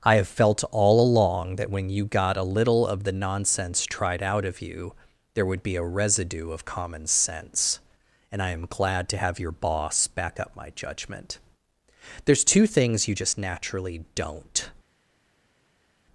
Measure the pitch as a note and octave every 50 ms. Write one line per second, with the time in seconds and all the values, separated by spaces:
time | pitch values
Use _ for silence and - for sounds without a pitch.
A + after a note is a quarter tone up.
0 | - A#2 A2 G#2+ F#2+ - - - A2+ G#2+ G#2 - - - - A2 G2+ G2+ G#2+ A#2
1 | A#2+ B2 A#2+ A2+ G2+ F2 F2+ F2+ F2 F2+ F#2 F#2 G#2 - G2 G2 F#2+ F#2+ G2 G2+
2 | G#2 G#2 - G2+ F#2+ F#2 G2 G2 F#2+ F#2 F#2+ G#2+ A2+ A#2 A#2 A#2 A#2 F#2+ G2+ F#2+
3 | G2+ G2 F#2 F#2+ G2+ F#2+ G2 G2+ G2+ - - - F#2+ F2+ F2+ - - - - -
4 | G#2 F2+ F2+ F2 G2 F#2+ G2+ G#2+ F#2+ F#2 E2+ - - E2+ D#2+ D#2+ F2+ E2 - -
5 | - _ _ _ _ _ _ A2+ G2 F#2+ F#2+ F2+ - G#2 F#2 F2 E2+ F2 F2 G2
6 | G#2 G#2 F#2 - F#2 F2 F2 D#2+ E2 E2 D#2+ D#2+ - - - F#2 F2+ E2+ E2+ D#2
7 | D#2 D#2 - - - - E2+ D#2 - - - - - - - - _ _ _ _
8 | _ _ _ _ _ _ G2 G2 F#2+ F#2 F2 E2 E2+ - - - G2 F#2+ F#2 F#2
9 | F2+ - G#2 F#2+ - F2+ F2+ - F#2 D#2+ D#2 _ - F2 D#2+ D#2 D2+ D#2 - -
10 | - - _ F#2 F2 E2+ - - - - - - C#2+ D2 - - - - - -
11 | - - G2+ G2 F#2+ - - - _ _ _ _ _ _ _ _ _ _ _ _
12 | - - - - - - C#3+ - - - - F#3+ A3 G#3+ - D3+ B2+ A#2+ A2+ G#2
13 | - - G2+ - F#2+ - - - G2 F#2 F2 - - - - F#2+ F#2 F#2 E2+ E2
14 | D#2+ _ _ - E2 D#2 D2+ D#2+ - - - - - - - - _ _ _ _
15 | _ _ _ _ _ _ _ _ _ _ _ _ _ _ _ _ _ _ _ _
16 | _ _